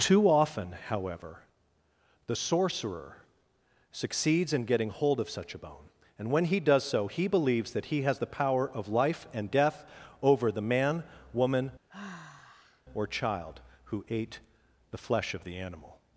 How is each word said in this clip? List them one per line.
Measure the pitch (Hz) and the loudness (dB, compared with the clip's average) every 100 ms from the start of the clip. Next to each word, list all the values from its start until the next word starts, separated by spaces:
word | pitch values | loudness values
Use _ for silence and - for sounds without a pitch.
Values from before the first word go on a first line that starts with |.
Too | - 196 202 | 6 6 8
often, | 151 151 - 90 | 6 4 0 -8
however, | 90 - 107 92 85 82 80 _ _ _ _ _ _ _ _ | -10 -4 -2 -2 -6 -12 -16 _ _ _ _ _ _ _ _
the | - | -6
sorcerer | 117 - 170 185 - 113 85 71 - _ _ _ _ _ _ _ | -4 0 2 2 -2 -6 -8 -12 -18 _ _ _ _ _ _ _
succeeds | - 113 - 151 165 165 | -8 -6 -2 2 2 2
in | 143 | 0
getting | 113 117 110 | 2 2 0
hold | 98 147 131 | 0 0 2
of | 107 | -2
such | - 87 | -6 -10
a | 90 | -14
bone, | 82 76 - _ _ - | -16 -18 -20 _ _ -10
and | 110 | 0
when | 147 | 2
he | 170 196 | 2 2
does | 147 139 | 4 4
so | - 117 101 | 4 -2 0
he | - 185 | -2 2
believes | 190 139 120 104 | 2 4 2 0
that | 107 - | -6 -2
he | 151 | 0
has | 139 131 | 0 -2
the | - | -4
power | - 139 131 131 | -2 0 2 0
of | 120 104 | -6 0
life | 113 143 170 - | 2 2 -2 -8
and | 117 101 | -8 0
death | 135 147 - - - - - | 4 4 0 -20 -20 -20 0
over | 135 135 117 | 4 6 4
the | 107 | 0
man, | 107 127 139 165 160 - - | 0 2 2 -2 -8 -20 -8
woman, | 113 127 131 131 123 _ 196 202 175 156 147 - - _ _ - | 0 2 2 -2 -10 _ -16 -14 -14 -18 -20 -20 -20 _ _ -10
or | - | -6
child | 104 - 120 98 80 - - - | -4 -2 -2 -2 -6 -14 -20 -20
who | - 104 - | -8 -8 -4
ate | 113 113 - - _ _ _ _ | -4 -4 -12 -20 _ _ _ _
the | 107 | -16
flesh | - 113 - | -2 0 0
of | 92 | -8
the | 90 90 | -10 -10
animal. | 92 85 73 - _ | -10 -12 -18 -20 _